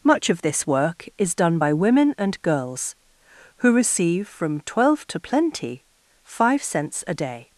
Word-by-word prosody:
Much 300 Hz, -4 st, +4 dB
of 180 Hz, -5 st, 0 dB
this 155 Hz, -3 st, 0 dB
work 150 Hz, +4 st, -1 dB
is 195 Hz, -5 st, 0 dB
done 170 Hz, -3 st, +2 dB
by 150 Hz, -2 st, +2 dB
women 255 Hz, -, +4 dB
and 195 Hz, -2 st, -3 dB
girls, 130 Hz, -6 st, -2 dB, 0.6 s
who 245 Hz, -1 st, +4 dB
receive 200 Hz, -5 st, +2 dB
from 150 Hz, -6 st, -5 dB
twelve 275 Hz, -, +1 dB
to -, -, -7 dB
plenty 305 Hz, +4 st, -2 dB, 0.4 s
five 245 Hz, +5 st, +1 dB
cents 155 Hz, -1 st, -4 dB
a 175 Hz, -, -4 dB
day. 125 Hz, -7 st, -8 dB
180 Hz, 160 wpm, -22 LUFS, 155-245 Hz, 0.6 s, Much